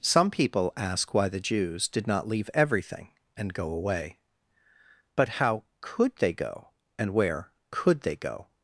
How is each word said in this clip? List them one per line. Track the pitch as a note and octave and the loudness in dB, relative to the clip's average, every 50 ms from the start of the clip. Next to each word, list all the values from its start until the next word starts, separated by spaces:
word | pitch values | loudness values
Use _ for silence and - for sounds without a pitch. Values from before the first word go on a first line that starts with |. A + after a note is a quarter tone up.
| - | 0
Some | - - E3+ F3+ G3+ | 4 4 4 4 4
people | - - D3 A#2 - G2+ F2+ F2 - | 2 0 0 0 2 0 0 0 -2
ask | - G#2 F#2 F#2 - - - - | -4 -4 -4 -2 -4 -4 0 2
why | G#2+ G2 F#2+ | 2 2 2
the | G2 F#2+ | -2 -4
Jews | F2+ - A2 G#2+ F#2+ E2+ E2 F2+ - | -4 -2 0 0 0 -2 -2 -4 -6
did | - - A2+ G#2 | -2 -2 -4 -2
not | A2+ G#2 F#2+ - | 0 -2 0 0
leave | A2 A2 A2 G#2 - - | -2 -2 -2 -4 0 2
everything | D#3 D3+ D3 A#2+ G2 - - - F2 - - _ _ _ _ _ | 2 4 4 2 -2 -2 -4 -12 -12 -12 -18 _ _ _ _ _
and | - G#2 G2 F2 | -8 -6 -6 -4
go | - F2+ D#2+ | -4 -4 -4
away. | E2 E2 F2+ G2+ F#2+ E2+ D#2 D2+ - _ _ _ _ _ _ _ _ _ _ _ _ _ _ _ - _ _ _ _ | -4 -2 -2 -2 -2 -2 -4 -8 -12 _ _ _ _ _ _ _ _ _ _ _ _ _ _ _ -20 _ _ _ _
But | - C3+ A2+ - - | 2 2 2 2 0
how | C3+ A#2+ A2 A2 _ _ _ _ | 2 2 2 0 _ _ _ _
could | - - - - A#3 C4+ _ | -16 -10 0 2 2 2 _
they | - - F2+ | 2 0 0
go | E2 - - A1 G1+ - - - _ _ _ _ _ | 2 -2 -6 -6 -6 -12 -16 -20 _ _ _ _ _
and | - A2 G2 F#2+ | -4 -2 2 2
where | A2 G#2 F2 D#2 D2 - _ _ _ _ _ | 2 2 2 0 -4 -8 _ _ _ _ _
could | - - - F3+ E3+ C#3+ | -8 2 4 4 4 4
they | - - D2 | 0 -6 -4
go? | - - C2 A1 G1+ - _ _ _ | -4 -6 -8 -8 -8 -14 _ _ _